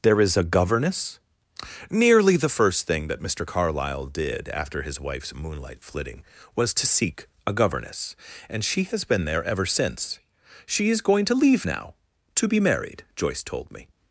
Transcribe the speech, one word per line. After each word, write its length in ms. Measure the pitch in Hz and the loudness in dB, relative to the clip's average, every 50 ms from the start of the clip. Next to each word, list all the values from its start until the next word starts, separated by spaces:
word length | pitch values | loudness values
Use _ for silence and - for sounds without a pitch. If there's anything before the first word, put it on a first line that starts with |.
| - | 6
"There 180 | 113 107 104 | 6 6 6
is 140 | 104 98 - | 4 4 4
a 80 | 101 87 | 0 0
governess?" 760 | 82 92 92 90 92 113 117 135 180 190 - - - - _ _ _ _ _ _ _ _ - - - - - - - | 4 2 2 4 4 2 0 0 -2 -2 -4 -10 -10 -12 _ _ _ _ _ _ _ _ -18 -16 -16 -16 -18 -10 -4
"Nearly 440 | - 220 240 240 233 220 202 196 185 | 0 4 6 6 6 8 8 6 6
the 140 | 156 160 143 | 4 2 0
first 380 | - - 110 98 90 - - | 2 4 4 4 4 0 -2
thing 200 | - 82 78 78 | -2 -2 -2 -2
that 140 | 76 67 - | -6 -6 -6
Mister 240 | - 95 - - 85 | -6 -8 -6 -6 -8
Carlyle 640 | - - 90 87 82 76 71 69 71 69 69 67 | -4 -2 0 0 0 0 -2 -4 -4 -4 -6 -8
did, 420 | 67 71 85 78 69 - - - | -8 -4 -4 -4 -2 -4 -6 -8
after 340 | - - 73 73 - - 71 | -8 -6 -6 -6 -6 -6 -8
his 160 | 69 73 69 | -6 -6 -10
wife's 360 | 69 69 69 69 67 - - - | -8 -8 -6 -8 -8 -10 -12 -12
moonlight 500 | 65 78 80 78 73 64 60 62 _ - | -10 -10 -8 -8 -10 -12 -14 -14 _ -18
flitting, 400 | - - 73 71 67 - 65 - _ _ - - - _ | -10 -8 -8 -8 -8 -12 -16 -20 _ _ -20 -20 -6 _
was 180 | - 120 117 - | -2 0 0 0
to 120 | - - | -2 -2
seek 400 | - - - 117 85 - - - _ _ _ _ | 0 0 0 0 -2 -4 -8 -20 _ _ _ _
a 60 | - | 0
governess, 640 | 101 110 113 95 73 64 - - - - - - - _ - - - - - | 4 4 4 4 2 -2 -8 -10 -12 -12 -12 -12 -14 _ -20 -20 -20 -20 -14
and 160 | - - 110 107 | -8 -6 -4 -4
she 200 | - - 190 190 | -2 -2 -2 -2
has 200 | - - 208 - | -2 -4 -6 0
been 220 | - 120 98 82 | 0 0 0 2
there 180 | 76 80 80 - | 0 -2 -2 -2
ever 220 | - 107 92 95 | -2 -2 -2 -2
since. 540 | 90 - - 131 69 60 - - - - - _ _ _ _ _ _ - - - | -2 0 0 -2 -2 -2 -6 -10 -10 -10 -14 _ _ _ _ _ _ -20 -20 -10
She 240 | - - - 208 220 | -6 -2 0 2 2
is 120 | 226 220 | 0 2
going 240 | - - 196 202 208 | 2 2 2 4 4
to 100 | - 240 | 2 2
leave 320 | 262 294 277 254 196 - | 4 6 6 6 4 2
now; 300 | - - - - - - _ _ _ _ _ _ _ _ | -4 -4 -4 -8 -14 -18 _ _ _ _ _ _ _ _
to 120 | - - | 0 0
be 140 | 202 208 214 | 2 2 2
married, 440 | 202 170 98 64 58 - - - - _ _ | 2 2 2 0 -2 -8 -12 -18 -20 _ _
Joyce 280 | - - 71 65 - | -4 -4 -4 -4 -6
told 280 | - - - 62 65 - | -10 -8 -8 -8 -8 -10
me." 180 | - - - _ _ _ _ _ | -16 -18 -18 _ _ _ _ _